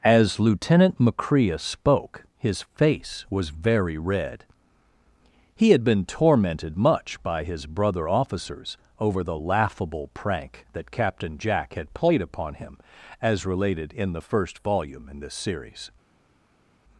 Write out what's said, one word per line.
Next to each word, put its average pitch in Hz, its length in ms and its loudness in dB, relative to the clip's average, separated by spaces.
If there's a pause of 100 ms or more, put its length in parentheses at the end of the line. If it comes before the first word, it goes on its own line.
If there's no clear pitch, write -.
As 113 360 6
Lieutenant 160 580 4
McCrea 117 640 2
spoke - 640 0 (160)
his 101 240 -2
face - 680 -2
was 95 200 -2
very 85 500 0
red. 80 460 -4 (1080)
He 226 140 4
had 143 140 6
been 107 220 4
tormented 92 720 2
much - 460 0
by 82 220 -6
his 82 240 -8
brother 87 420 -2
officers - 680 -4 (200)
over 98 260 -2
the 85 140 -6
laughable 80 760 -4
prank 82 580 -8
that - 220 -12
Captain 92 440 -4
Jack 92 360 -4
had 82 200 -10
played 165 280 2
upon 80 340 -8
him, - 220 -18 (440)
as 110 240 0
related 92 460 -2
in 98 220 -4
the 82 80 -6
first - 380 -4
volume 71 500 -6
in 71 100 -14
this 71 160 -12
series. 71 560 -8 (1080)